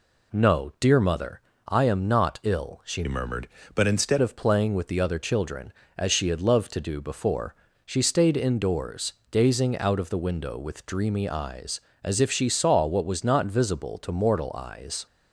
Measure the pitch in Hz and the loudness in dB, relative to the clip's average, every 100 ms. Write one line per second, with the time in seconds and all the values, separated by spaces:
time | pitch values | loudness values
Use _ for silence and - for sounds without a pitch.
0 | _ _ _ 104 113 78 69 _ 127 139 | _ _ _ 4 4 4 -2 _ 4 6
1 | 95 82 65 - _ _ - 107 131 95 | 4 0 -4 -12 _ _ -2 2 2 2
2 | 95 117 85 - 110 82 69 - - - | 2 2 2 0 -2 -2 -4 -14 -10 -6
3 | 76 65 62 60 64 - - - 101 101 | -4 -4 -4 -8 -10 -18 -6 0 2 2
4 | - 139 123 - 113 104 107 98 85 90 | 2 2 0 0 2 2 2 -2 -2 0
5 | 90 85 - 117 87 67 65 _ _ - | 0 -2 -2 -2 -2 -6 -12 _ _ -6
6 | 92 - 90 82 98 120 - 90 78 73 | -2 0 0 0 2 2 2 -6 -6 -6
7 | 71 - 110 67 55 _ _ _ - 135 | -8 -4 -2 -2 -6 _ _ _ -4 -2
8 | 123 - 170 139 127 117 98 82 62 - | 0 4 2 2 0 0 0 0 -4 -8
9 | - _ _ 107 127 120 127 120 98 98 | -10 _ _ 4 4 4 0 0 0 0
10 | 85 92 90 85 67 60 73 - - 92 | -2 -2 -2 -2 -6 -6 -8 -10 -6 -2
11 | 107 101 98 78 69 64 - - _ _ | 0 0 -2 -4 -6 -10 -10 -12 _ _
12 | - 98 135 - 127 - 165 120 78 92 | -4 0 2 2 -2 0 4 4 4 0
13 | 85 90 117 139 101 104 113 80 65 55 | -2 -2 2 0 2 0 0 -2 -6 -10
14 | - 87 110 98 69 - 62 53 64 - | -6 0 2 0 -2 -8 -12 -14 -10 -10
15 | - _ _ | -12 _ _